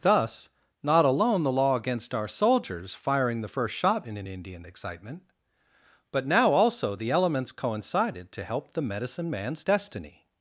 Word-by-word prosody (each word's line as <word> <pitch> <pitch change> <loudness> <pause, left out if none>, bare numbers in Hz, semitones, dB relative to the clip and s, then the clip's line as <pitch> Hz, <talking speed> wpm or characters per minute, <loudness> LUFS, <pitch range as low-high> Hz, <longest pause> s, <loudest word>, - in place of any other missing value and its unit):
Thus 175 - +2 0.3
not 155 +2 +6
alone 185 - +3
the 135 - +2
law 135 +1 +3
against 120 -1 -4
our 105 0 -2
soldiers 100 - +1
firing 130 -4 0
the 105 - -6
first 95 - -3
shot - - +1
in 105 -2 -9
an 100 -1 -9
Indian 95 -2 -12
excitement, 100 - -11 0.9
but 135 -1 -2
now 165 - +5
also 215 - +3
the 115 +3 -5
elements 145 -7 +1
coincided 105 -7 -3
to - - -8
help - - -6
the - - -3
medicine 125 +11 -4
man's 155 0 -5
destiny. 195 - -2
130 Hz, 160 wpm, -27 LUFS, 105-165 Hz, 0.9 s, not